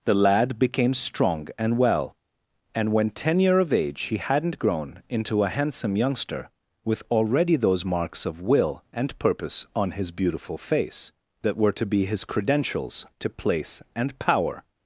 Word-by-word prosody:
The - - +4
lad 100 +5 +4
became 125 +1 +2
strong 85 - +2
and 115 +1 0
well, 125 -1 +2 0.6
and 110 -1 0
when 110 0 +3
ten 160 - +1
year 185 0 +5
of 180 -6 +1
age 70 - 0
he 110 - -2
hadn't 150 +8 -1
grown 75 -6 -2
into 110 -3 0
a 100 - 0
handsome 135 -6 -1
youngster 120 +3 -1 0.3
with 110 0 -2
already 125 +10 +3
those 95 - +2
marks 85 -3 -1
of 80 +2 -6
will - - +2
and - - -4
purpose - - 0
on - - 0
his 95 -3 -4
beautiful 90 +1 -3
face - - -2 0.3
that - - 0
were 105 -1 +4
to 115 - -3
be 100 -2 +1
his 100 0 0
credentials 140 +7 0
to - - -2
place - - -1
and 130 +3 -3
power. - - 0
110 Hz, 165 wpm, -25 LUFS, 100-130 Hz, 0.6 s, year